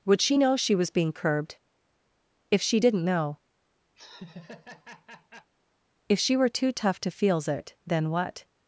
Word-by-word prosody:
Would 200 -1 +4
she 280 - +4
know 265 -1 +4
she 240 -5 +2
was 180 -3 0
being 165 -3 0
curbed? 150 0 -3 0.9
If 205 -2 +3
she 225 - +2
didn't 220 -6 +3
know, 160 -5 -2 2.7
if 205 -3 +2
she 260 +5 +3
were 260 -2 +3
too 260 +2 -1
tough 195 -6 -2
to 185 - -3
feels 175 -6 0
it, 145 -2 -6
then 160 -3 -1
what? 180 - -4
185 Hz, 145 wpm, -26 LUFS, 165-240 Hz, 2.7 s, Would